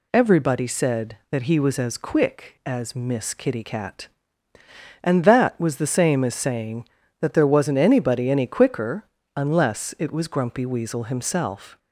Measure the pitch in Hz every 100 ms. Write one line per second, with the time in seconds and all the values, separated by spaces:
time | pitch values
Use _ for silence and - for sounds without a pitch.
0 | _ 226 233 170 135 127 123 - 135 113
1 | 113 113 _ 143 123 160 139 131 123 -
2 | - 311 - - - _ - 123 117 127
3 | 123 120 - - 147 120 107 110 95 -
4 | - _ _ _ _ _ _ - - -
5 | 175 180 165 247 175 - 165 143 151 -
6 | 170 139 127 - 139 120 110 113 - _
7 | _ _ 156 - 147 147 147 135 175 269
8 | 127 123 123 139 123 - 262 - 110 185
9 | _ _ _ - 143 170 135 104 - -
10 | 156 156 160 - 123 - 127 123 113 120
11 | 113 127 - 180 120 98 - - _